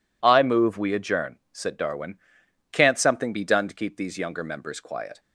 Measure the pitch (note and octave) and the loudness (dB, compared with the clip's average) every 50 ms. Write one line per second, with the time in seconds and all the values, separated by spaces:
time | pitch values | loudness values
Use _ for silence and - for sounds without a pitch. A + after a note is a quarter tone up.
0 | _ _ _ _ - A#2+ B2 C3+ C3+ B2+ A#2 A#2 A#2 A2+ G#2 G#2 G#2 G2 G2+ G#2 | _ _ _ _ 4 6 6 6 6 4 4 4 2 2 0 -2 -2 -2 -2 -4
1 | G2 - G2+ F2 D2 C2+ B1+ _ _ _ _ - - F#2+ - - E2+ D2+ D2 C#2+ | -2 -2 -2 -2 -2 -6 -12 _ _ _ _ -8 -8 -8 -4 -4 -4 -4 -4 -6
2 | D2+ E2+ G2 _ _ _ _ _ _ _ _ _ _ _ - - D3+ C3+ B2+ - | -10 -12 -12 _ _ _ _ _ _ _ _ _ _ _ 2 4 4 4 4 2
3 | - C#3 B2 - B2+ A#2+ G#2 G#2 G2+ - G#2+ G2+ G2+ G2 - - G#2+ G2 G2+ - | 0 0 0 0 -6 -6 -6 -6 0 2 2 2 2 -2 -6 -8 -8 -8 -6 -8
4 | G2 F2+ E2+ F#2 F2 E2+ E2 F2 E2 D#2 D2+ D2 C#2 D2+ D2 - _ - - A#1+ | -8 -8 -6 -8 -8 -8 -6 -8 -8 -8 -10 -10 -10 -12 -14 -14 _ -10 -10 -10
5 | G#1+ G1+ - - _ _ | -10 -12 -14 -20 _ _